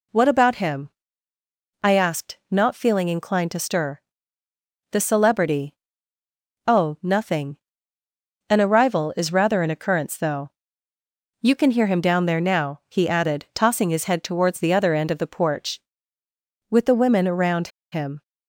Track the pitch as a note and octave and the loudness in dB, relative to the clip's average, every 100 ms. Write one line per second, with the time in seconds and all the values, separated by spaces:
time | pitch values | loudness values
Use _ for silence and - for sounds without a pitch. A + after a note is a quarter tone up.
0 | _ G#3+ C4 C4 B3 A#3+ F3+ C#3 C#3+ _ | _ 2 2 4 2 2 -4 -4 -10 _
1 | _ _ _ _ _ _ _ _ G3+ G3 | _ _ _ _ _ _ _ _ 2 2
2 | F3+ E3 - - _ F#3+ A3+ - A#3 G3+ | 2 -4 -12 -20 _ 0 0 0 0 0
3 | F3 E3+ - F#3 E3+ E3+ - F#3 D3 C#3+ | 0 -4 -4 -4 -2 -6 -4 -4 -4 -8
4 | _ _ _ _ _ _ _ _ _ G#3 | _ _ _ _ _ _ _ _ _ -4
5 | - G#3+ G#3+ A3+ E3 D3 C#3+ _ _ _ | 0 2 2 2 -2 -2 -4 _ _ _
6 | _ _ _ _ _ _ - A3+ D#3 D3+ | _ _ _ _ _ _ 0 2 2 -4
7 | F3+ G3 A3 D#3 C#3+ D3 _ _ _ _ | -2 -2 0 -6 -6 -12 _ _ _ _
8 | _ _ _ _ _ G#3 G3+ G#3+ C4 G3 | _ _ _ _ _ 2 4 4 2 0
9 | D#3 - D#3+ F3+ G#3+ G#3 E3 D#3 - F3+ | -4 -4 -2 0 2 0 -2 -4 -2 -2
10 | C#3+ - D#3+ C#3+ C#3+ _ _ _ _ _ | -2 -4 -4 -4 -8 _ _ _ _ _
11 | _ _ _ _ A#3 C4+ C#4+ A#3 G#3 F3+ | _ _ _ _ -2 2 2 2 0 2
12 | F3 F3+ F3 E3 F3+ F3+ C#3+ C#3+ _ - | 2 0 0 0 0 -2 -4 -8 _ -2
13 | F3 E3+ E3 D3 - - A3+ A#3 F#3 D#3+ | 0 0 -2 -4 -8 -2 0 0 -2 -2
14 | - F3 - F3 F3+ F3+ E3 F#3 G3 D#3 | -2 -4 -4 -2 -2 0 0 2 2 0
15 | D#3 D#3 D#3 - E3 C#3+ - - _ _ | -2 -4 -6 -2 -2 -2 -8 -12 _ _
16 | _ _ _ _ _ _ _ A3+ A#3 A#3 | _ _ _ _ _ _ _ 2 4 2
17 | B3+ G#3+ F#3 F3 F3 F3 E3+ _ _ D#3+ | 4 2 2 0 0 0 -4 _ _ -8
18 | C#3+ D3 _ _ | -6 -10 _ _